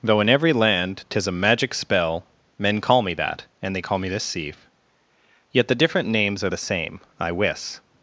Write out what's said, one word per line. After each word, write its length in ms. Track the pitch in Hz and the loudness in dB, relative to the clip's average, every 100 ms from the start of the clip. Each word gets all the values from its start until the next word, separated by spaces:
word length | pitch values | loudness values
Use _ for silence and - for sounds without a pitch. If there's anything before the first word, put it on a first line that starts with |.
Though 160 | 113 107 | 4 4
in 100 | 104 | 6
every 240 | 139 160 | 4 4
land 520 | 123 110 92 92 95 - | 4 4 2 -2 -6 -6
'tis 180 | 107 95 | -4 -2
a 40 | |
magic 420 | 90 101 117 127 | 0 2 2 0
spell! 520 | - - 98 82 82 - _ _ - | -6 0 0 0 -4 -8 _ _ -4
Men 240 | 101 104 | -2 0
call 200 | - 127 | 2 2
me 120 | 98 | 2
that, 300 | 82 80 78 - _ | -4 -4 -6 -14 _
and 140 | 95 | -6
they 60 | 95 | -6
call 180 | - 98 | -4 -4
me 100 | 95 | -2
this; 140 | 92 | -4
sieve 440 | - 90 73 - _ _ _ _ _ _ _ _ _ | -6 -8 -8 -12 _ _ _ _ _ _ _ _ _
Yet 160 | 127 117 | 2 2
the 80 | |
different 340 | 127 160 190 113 | 2 2 0 -2
names 340 | 110 101 98 | 0 0 -2
are 60 | 98 | -4
the 100 | 87 | -4
same, 440 | - 95 80 - _ _ | -4 -4 -4 -12 _ _
I 120 | 85 | -6
wis! 500 | 87 98 73 - - _ _ | -2 -2 -2 -10 -16 _ _